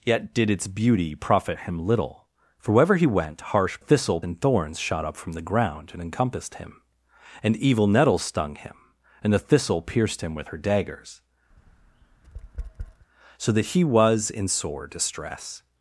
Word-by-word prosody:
Yet 115 -2 0
did 115 -2 +2
its 100 -1 -1
beauty 100 -6 +1
profit - - 0
him 85 -2 -7
little, 115 +2 -2 0.3
for - - -4
wherever 165 - +6
he 170 -3 +4
went 80 - -2
harsh - - 0
thistle 85 - +2
and 85 -1 -8
thorns 85 - 0
shot - - -3
up - - -7
from 85 - -11
the 80 - -9
ground 85 -4 -2
and 90 - -12
encompassed 125 +10 -4
him, - - -17 0.6
and 110 +1 +2
evil 110 -4 +3
nettles 105 +2 +4
stung 75 -1 -4
him, - - -17 0.5
and 105 0 +2
the 100 - +4
thistle 125 - +2
pierced 110 +5 -1
him 80 -2 -7
with 75 - -10
her - - -11
daggers, 100 -3 -3 2.2
so 115 - 0
that 110 0 +1
he 180 +8 +2
was 110 -4 +4
in 100 -4 -5
sore - - -2
distress. - - -6
105 Hz, 165 wpm, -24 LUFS, 85-115 Hz, 2.2 s, wherever